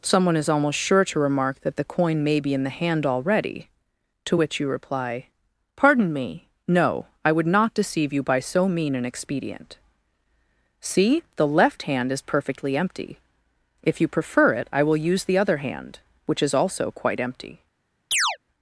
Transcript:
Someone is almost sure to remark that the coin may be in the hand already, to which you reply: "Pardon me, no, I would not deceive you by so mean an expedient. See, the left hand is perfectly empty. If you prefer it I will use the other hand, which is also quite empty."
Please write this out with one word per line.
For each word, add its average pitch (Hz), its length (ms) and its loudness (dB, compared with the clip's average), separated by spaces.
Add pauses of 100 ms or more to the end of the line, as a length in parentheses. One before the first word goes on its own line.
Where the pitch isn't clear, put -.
Someone 180 340 2
is 151 140 0
almost 147 300 0
sure 190 260 4
to - 140 -4
remark 139 420 0
that - 140 -6
the 143 80 -4
coin 160 400 -2
may 151 160 0
be 139 160 -2
in 135 80 -2
the 135 120 -6
hand 160 300 -2
already, 139 640 -2 (560)
to - 100 2
which 160 240 0
you 143 120 -2
reply: 131 580 -6 (480)
"Pardon 247 380 4
me, 131 340 -6 (220)
no, 147 380 2 (180)
I 156 80 4
would 160 140 2
not 208 260 2
deceive 151 400 -2
you 139 100 0
by 131 160 0
so 180 300 0
mean 160 260 -2
an 123 100 -2
expedient. 123 720 -10 (1000)
See, 240 440 2 (140)
the 151 100 2
left 175 360 2
hand 131 280 -2
is 135 100 -4
perfectly 139 560 -4
empty. - 420 -6 (640)
If - 180 0
you 165 80 2
prefer 202 460 4
it 117 180 -4
I 143 120 2
will 156 260 2
use 190 140 0
the 185 160 2
other 196 180 0
hand, 76 420 -10 (280)
which 151 160 0
is 143 100 0
also 151 380 0
quite 110 280 -2
empty." - 420 -8 (1000)